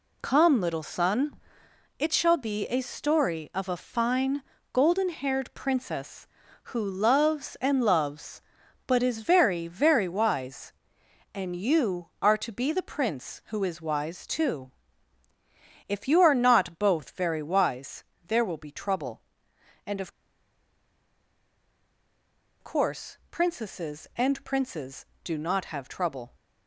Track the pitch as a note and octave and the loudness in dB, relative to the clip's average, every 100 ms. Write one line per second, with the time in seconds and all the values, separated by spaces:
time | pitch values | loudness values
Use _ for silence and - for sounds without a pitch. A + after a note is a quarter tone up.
0 | _ _ - C4+ E4+ B3+ F3 D#3+ D3+ - | _ _ 0 4 6 4 2 -2 -6 -2
1 | F3+ A3 D4 - - - - _ _ _ | 0 2 -2 -4 -20 -20 -20 _ _ _
2 | D#4 - E4+ E4 A3+ G#3 - B3+ B3 - | -2 2 2 2 0 -4 -2 -2 -4 -4
3 | D4 D#4+ G#3+ D#3+ D#3 F#3+ F#3+ F3 - - | 0 2 2 -2 -4 -6 -4 -6 -4 -2
4 | A#3 B3+ C4+ C#4 _ _ _ - D4+ F4+ | 0 0 0 -2 _ _ _ 2 4 4
5 | F#4+ D#4+ C#4 C4+ B3+ - C#4 C4 - D3+ | -2 -2 -2 -2 -4 -6 -2 -2 -2 -6
6 | C#3 - - _ _ - - A#3+ G3+ F#3 | -6 -16 -20 _ _ -20 -8 -4 -4 0
7 | A3 C4+ D4+ D4+ - - C4+ C#4 A3+ E3+ | 4 4 4 0 -6 -4 0 2 4 4
8 | D3 D3+ - - _ _ _ _ - B3 | 2 -6 -16 -20 _ _ _ _ 0 2
9 | B3 A3 A3 F#4 A#3+ F3 E3+ F3 D4+ C#4+ | 2 -2 2 4 4 0 -6 2 4 4
10 | F3+ F#3 A3 D3 C3 - - _ _ _ | 2 0 2 0 -4 -12 -20 _ _ _
11 | _ _ _ G3 F#3 F3+ G#3+ D#4+ A3+ F3+ | _ _ _ -6 -6 -2 2 2 2 -2
12 | F3 _ G#3 G#3+ - G3+ C4 D#4+ - - | -8 _ 2 2 -2 -4 -2 -2 -4 -2
13 | A#3+ C3+ - - _ G#3+ F#3+ D#3+ D#3+ D3 | -2 -2 -10 -18 _ -2 -2 -4 -4 -2
14 | D3+ F3+ - - D#4 D3+ C3 _ _ _ | -2 -8 -10 -2 -2 -2 -8 _ _ _
15 | _ _ _ _ _ _ - - - G3+ | _ _ _ _ _ _ -20 -20 -8 -6
16 | - E4 F4 C4 B3 A3+ E3+ E3+ G#3 E3 | 2 6 6 6 4 4 2 0 0 0
17 | - - F3 D#3+ D3+ G3 E3+ B2+ C#3+ - | -4 -4 -2 -2 0 2 2 0 -12 -18
18 | _ _ - A3+ A3 D#3+ D3+ - - F#3+ | _ _ -2 0 0 -4 -8 -8 -4 -2
19 | C#3 A2+ _ _ _ _ _ _ - G3+ | -2 -8 _ _ _ _ _ _ -8 -6
20 | F#3 _ _ _ _ _ _ _ _ _ | -6 _ _ _ _ _ _ _ _ _
21 | _ _ _ _ _ _ _ _ _ _ | _ _ _ _ _ _ _ _ _ _
22 | _ _ _ _ _ _ - D#4 F3 D3 | _ _ _ _ _ _ -6 0 0 -2
23 | - - _ - F4 - G#3+ - D#3+ D3 | -14 -20 _ -2 -2 0 -10 -6 -8 -8
24 | - - C4 C4+ - C4+ C4 D#3+ C3 - | -12 -2 0 -2 -2 -4 -2 -6 -8 -14
25 | - _ - D#3 D#3+ F#3+ - D3 C3 - | -20 _ -6 -4 0 -2 -2 -8 -8 -4
26 | F3 C3+ A#2+ _ _ _ | -4 -4 -12 _ _ _